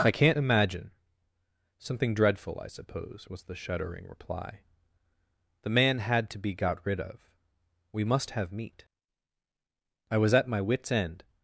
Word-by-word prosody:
"I - - +7
can't 150 +1 +5
imagine. 105 -12 +2 0.8
Something 125 -2 -2
dreadful, 105 -2 +1
I - - -11
suppose," - - -13
was - - -13
the - - -12
shuddering - - -7
reply. 100 -1 -11 1.0
"The - - -5
man 125 +3 +5
had 115 0 0
to 110 - -10
be 100 0 -4
got 90 0 -3
rid 100 -1 -2
of. 90 -1 -12 0.6
We 105 -1 -2
must 130 +4 0
have 105 -7 -4
meat. 110 +2 -11 1.2
I 110 - 0
was 110 +1 +4
at 130 +1 +6
my 110 -5 -2
wits' 125 +7 -2
end. 95 -7 -2
110 Hz, 150 wpm, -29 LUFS, 100-125 Hz, 1.2 s, I